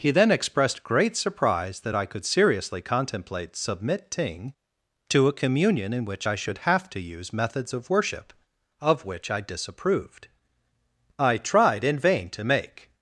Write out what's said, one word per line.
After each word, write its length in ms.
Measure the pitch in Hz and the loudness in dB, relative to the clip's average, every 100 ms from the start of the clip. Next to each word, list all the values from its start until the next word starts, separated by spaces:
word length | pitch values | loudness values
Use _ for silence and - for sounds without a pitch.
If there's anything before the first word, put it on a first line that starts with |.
He 80 | 147 | 4
then 220 | 147 220 | 4 6
expressed 500 | 175 - - 135 - | 4 2 2 0 0
great 340 | - 120 220 | 0 2 2
surprise 680 | 226 202 190 123 87 92 - | 0 -6 0 2 2 -2 -6
that 140 | 113 | -4
I 120 | 104 98 | -2 -2
could 180 | 107 | -6
seriously 560 | - - 202 101 - 92 | -2 4 4 2 -4 -8
contemplate 720 | - 123 131 104 - 92 85 | -2 -2 -2 -6 -6 -6 -6
submit 560 | - - 95 110 202 _ | -6 -6 -4 -4 -4 _
ting 440 | - 131 82 123 - _ _ _ _ _ | -6 -4 -6 -12 -14 _ _ _ _ _
to 180 | 139 135 | 4 4
a 60 | |
communion 580 | 139 135 131 202 156 98 | 2 0 2 2 2 -2
in 140 | 123 107 | -4 -4
which 200 | 98 | -4
I 120 | 107 104 | -4 -2
should 220 | - 95 | -6 -4
have 300 | - 185 185 | 0 0 -2
to 100 | 98 | -10
use 320 | 87 85 90 | -10 -10 -8
methods 420 | 110 117 139 120 | -4 -2 -4 -6
of 160 | 127 - | -8 0
worship 420 | 190 208 - - _ _ _ _ _ | 0 0 -8 -14 _ _ _ _ _
of 240 | 147 151 | 0 0
which 240 | 95 87 - | 0 -8 -4
I 120 | 107 | -6
disapproved. 880 | 101 87 - - 185 170 - - - _ _ _ _ _ _ _ _ - | -4 -8 -10 -6 -2 -2 -4 -20 -20 _ _ _ _ _ _ _ _ -2
I 180 | 131 113 | 0 0
tried 460 | - 202 220 104 | 2 6 6 4
in 160 | 131 147 | 0 2
vain 320 | 175 165 90 | 2 2 -4
to 140 | - | -6
make 460 | 110 135 - - - _ | 0 0 -2 -18 -20 _